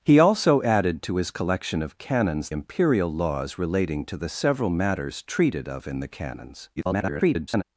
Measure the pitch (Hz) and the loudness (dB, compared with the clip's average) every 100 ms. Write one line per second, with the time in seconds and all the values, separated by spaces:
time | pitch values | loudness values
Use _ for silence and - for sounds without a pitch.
0 | - 147 175 214 170 139 120 107 90 80 | 8 8 8 4 4 4 4 2 2 -2
1 | - 90 87 - 87 92 - 82 78 _ | -4 -2 -2 -4 -2 -2 -2 -4 -4 _
2 | - 127 87 76 78 76 71 - 170 113 | -4 0 0 -2 -4 -6 -6 0 2 4
3 | 87 78 85 71 69 - 87 95 87 76 | 2 0 -2 -2 -6 -4 -2 0 0 -2
4 | 69 80 80 - 147 135 107 87 98 92 | -4 -6 -6 -2 -2 0 0 0 0 -2
5 | 69 - - - 160 80 67 67 76 67 | -6 -10 -8 0 0 0 -8 -8 -6 -8
6 | 69 - 73 62 64 65 - - 90 98 | -8 -8 -8 -8 -14 -18 -14 -8 -2 -2
7 | - 143 185 101 76 110 - | -2 0 0 0 -2 -4 -2